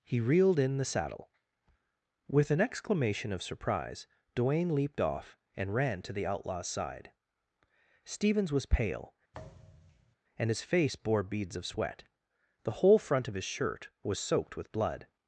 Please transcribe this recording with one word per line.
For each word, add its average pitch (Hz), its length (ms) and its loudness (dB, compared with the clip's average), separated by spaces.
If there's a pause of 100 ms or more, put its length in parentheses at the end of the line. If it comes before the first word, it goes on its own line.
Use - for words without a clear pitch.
He 123 160 -2
reeled 165 400 4
in 135 180 2
the 135 80 -2
saddle. - 440 -4 (960)
With 143 240 2
an 151 100 4
exclamation 135 720 0
of 92 120 -4
surprise 76 640 -4 (280)
Duane 156 380 2
leaped 143 280 0
off 76 360 -2 (180)
and 98 200 -4
ran 120 280 0
to 113 100 -10
the 95 120 -4
outlaw's 92 420 -4
side. 71 440 -8 (960)
Stevens 208 460 0
was 139 140 0
pale, 87 500 0 (1200)
and 113 140 0
his - 120 -2
face 170 340 2
bore 107 260 2
beads 98 340 -6
of 87 80 -8
sweat. - 380 -6 (600)
The - 180 -4
whole 202 160 10
front 135 300 0
of 104 60 -8
his 95 100 -4
shirt - 460 -6 (120)
was 98 160 -2
soaked - 380 -2
with - 160 -10
blood. 92 360 -4 (180)